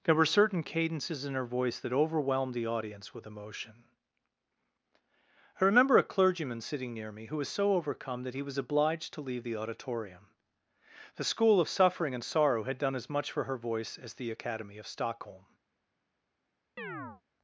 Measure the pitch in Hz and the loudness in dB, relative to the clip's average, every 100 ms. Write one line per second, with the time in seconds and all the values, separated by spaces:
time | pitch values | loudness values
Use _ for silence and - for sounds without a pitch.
0 | - 156 160 - 208 175 156 165 165 160 | 4 6 6 6 4 2 -2 -2 -2 -2
1 | - 147 143 135 120 123 127 - 123 131 | -6 -6 -4 -4 -2 0 0 -2 -2 2
2 | 156 160 135 131 131 120 113 113 110 101 | 2 2 2 0 0 -2 -2 -2 -4 -10
3 | - 117 107 107 104 110 117 110 _ _ | -12 -12 -12 -12 -10 -10 -12 -16 _ _
4 | _ _ _ _ _ _ _ _ _ _ | _ _ _ _ _ _ _ _ _ _
5 | _ _ _ _ _ - 190 226 269 226 | _ _ _ _ _ 2 6 6 8 6
6 | 151 - 185 170 139 117 - 147 123 113 | 6 4 4 4 -4 -4 -4 -6 -4 -6
7 | 107 104 113 151 139 - 202 190 147 131 | -8 -10 -6 -4 -4 0 2 2 0 -6
8 | - 123 127 131 139 135 131 147 151 160 | -4 -4 -4 -6 -4 -4 0 2 2 0
9 | - - 135 123 117 110 110 113 - 117 | -6 -8 -6 -6 -4 -4 -4 -6 -4 -4
10 | 101 90 98 _ _ _ _ _ _ - | -6 -12 -20 _ _ _ _ _ _ -20
11 | - - 143 - 226 196 156 - 185 - | -20 -8 -6 2 6 6 4 4 4 4
12 | 156 127 - 165 147 117 110 131 139 131 | -4 -2 -2 2 4 2 -2 -2 -2 -2
13 | - 147 - - 123 127 117 113 110 - | -4 -4 -2 -4 -4 -4 -2 -4 -4 -10
14 | 123 - 120 110 120 110 104 101 - - | -14 -8 -8 -6 -6 -6 -8 -14 -14 -6
15 | 120 117 107 92 98 _ _ _ _ _ | -6 -4 -12 -16 _ _ _ _ _ _
16 | _ _ _ _ _ _ _ - 427 330 | _ _ _ _ _ _ _ -12 -10 -10
17 | 269 - _ _ | -10 -14 _ _